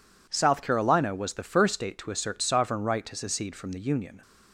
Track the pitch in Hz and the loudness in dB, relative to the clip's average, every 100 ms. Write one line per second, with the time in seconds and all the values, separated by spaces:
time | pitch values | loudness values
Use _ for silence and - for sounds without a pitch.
0 | _ _ _ - 156 139 - 117 107 165 | _ _ _ 2 4 4 2 2 4 4
1 | 113 95 101 - 92 175 196 - 98 - | 4 -2 -6 -6 0 4 4 2 -6 -8
2 | - 101 110 - - 127 123 110 107 113 | -8 -6 -6 -4 0 2 2 0 0 -2
3 | - - 104 - 101 - 98 92 113 143 | -4 -10 -6 -4 -4 -6 -8 -6 -2 -2
4 | - 98 - - _ | -2 -14 -20 -20 _